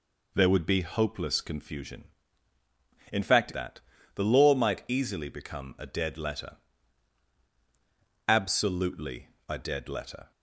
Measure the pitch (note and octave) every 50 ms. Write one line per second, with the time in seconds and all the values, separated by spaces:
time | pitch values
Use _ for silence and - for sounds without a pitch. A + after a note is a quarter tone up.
0 | _ _ _ _ _ _ _ G2 F#2+ F#2 F#2+ F#2 D#2+ F#2 G2 F#2+ F2 - - -
1 | A2 G#2+ - - E2+ D2 - - - - D#2 D2+ - - D#2 C#2+ C2 - B1 -
2 | - - _ _ _ _ _ _ _ _ _ _ _ _ _ _ _ _ _ _
3 | - - - G2+ G2 - B2+ A#2+ A2+ - - C2+ B1 - _ - _ _ _ _
4 | - _ _ - G2 G#2 A#2 C3+ D3 D3 C#3 C3 B2 G#2+ G2 - - - B2 C3
5 | C3 A2+ G#2 E2 D2 D2 - D2 - - - C#2+ C#2 C2+ B1 - D2+ C#2+ - E2+
6 | E2 D#2+ C2+ D#2+ D2+ D2 D2 - - - - _ _ _ _ _ _ _ _ _
7 | _ _ _ _ _ _ _ _ _ _ _ _ _ _ _ _ _ _ _ _
8 | _ _ _ _ _ - A2 A2 F#2+ F2+ - - - G2 F2+ F2 F#2 F2+ - E2+
9 | D#2 C#2 B1+ A#1+ - _ _ _ _ - D#2 C2+ C2+ D#2 C#2+ C#2 B1+ C#2 C#2 B1+
10 | B1+ - - - - _ _ _